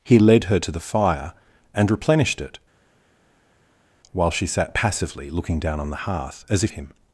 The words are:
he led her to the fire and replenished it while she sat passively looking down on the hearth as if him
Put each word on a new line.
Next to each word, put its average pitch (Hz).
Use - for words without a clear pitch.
he 120
led 110
her 95
to 82
the 80
fire 85
and 104
replenished 147
it -
while 85
she 92
sat -
passively 85
looking 82
down 76
on 73
the 73
hearth 78
as 95
if -
him 73